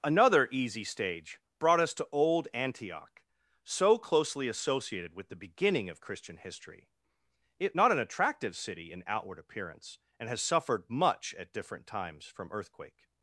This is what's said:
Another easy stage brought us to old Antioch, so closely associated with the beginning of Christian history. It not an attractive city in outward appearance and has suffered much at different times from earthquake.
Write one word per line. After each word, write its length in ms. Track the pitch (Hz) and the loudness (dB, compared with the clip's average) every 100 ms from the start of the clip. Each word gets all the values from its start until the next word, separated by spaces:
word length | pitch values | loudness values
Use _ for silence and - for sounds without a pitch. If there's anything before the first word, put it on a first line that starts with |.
Another 440 | 147 165 247 170 127 | 4 6 8 8 4
easy 340 | 131 123 107 | 0 -2 -4
stage 560 | 101 - 95 85 80 - _ _ | -8 -4 -4 -4 -10 -20 _ _
brought 200 | 160 170 | 4 6
us 140 | 165 | 4
to 140 | - - | -2 -4
old 360 | 147 160 165 - | 2 4 2 -2
Antioch, 680 | 117 131 - 101 80 71 _ _ _ _ _ | -4 -4 -4 -10 -10 -14 _ _ _ _ _
so 360 | - - 202 226 | -10 2 4 4
closely 480 | - 156 147 143 127 | 4 0 2 -4 -4
associated 680 | 110 - 135 - 95 87 | -2 -2 -2 -2 -8 -8
with 160 | 87 - | -12 -14
the 60 | |
beginning 540 | 90 92 - 196 170 92 | -14 -16 -2 0 0 -4
of 120 | 78 | -10
Christian 360 | - 98 - 85 | -12 -12 -12 -16
history. 520 | 92 - - - _ _ _ _ _ _ _ _ | -14 -14 -18 -20 _ _ _ _ _ _ _ _
It 180 | 190 | -2
not 160 | 170 233 | 4 4
an 80 | 165 | 4
attractive 560 | 107 - 220 - 110 | 0 0 0 0 -8
city 380 | 85 - 85 82 | -6 -10 -10 -12
in 100 | 90 92 | -12 -6
outward 320 | 107 98 85 | -6 -6 -14
appearance 600 | - 110 87 110 - - _ _ | -12 -10 -10 -12 -20 -20 _ _
and 120 | 113 | -6
has 120 | 117 | -4
suffered 440 | - 165 - 110 - | 2 2 2 -2 -2
much 480 | 123 175 - - - | 2 2 2 -8 -12
at 140 | 87 | -10
different 340 | 107 - - | -10 -10 -14
times 400 | 87 107 87 76 | -10 -8 -8 -10
from 240 | - - 90 | -18 -12 -8
earthquake. 560 | 104 92 - 82 _ _ _ | -8 -10 -14 -18 _ _ _